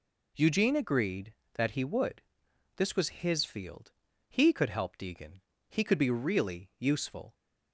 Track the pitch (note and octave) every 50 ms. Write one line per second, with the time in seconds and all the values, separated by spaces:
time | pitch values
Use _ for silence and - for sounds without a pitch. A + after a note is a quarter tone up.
0 | _ _ _ _ _ _ _ - D3 D#3+ D3 F#3 G#3 A#3+ C#4+ D4+ A#3 - D3 B2+
1 | A2 F#2+ F#2 G2 G2 G#2+ - _ _ _ _ - A2+ A2 G#2+ C#3 C3 C#3 F#3 B3+
2 | - G2+ - - _ _ _ _ _ _ _ _ _ _ _ - F#3+ - - -
3 | E3 - - - - F3 E3+ D#3 - - - G#2+ F#2 E2 D2 - - - _ _
4 | _ _ _ _ _ _ - - C#4+ E4 D#4 - D#3 A#2+ F#2+ A2+ F#2+ F2 _ -
5 | G2 F#2 F2 - D2+ D#2 F#2 - _ _ _ _ _ _ - - G#3+ - G3+ C#3+
6 | C#3+ B2 A#2+ A#2 B2 D#3+ G#3 F#3 A#2 F#2+ F2+ F2 G2+ _ _ _ A#2+ C3+ D3 D3
7 | - - - F2+ - A2+ _ _ _ _ _ _ _ _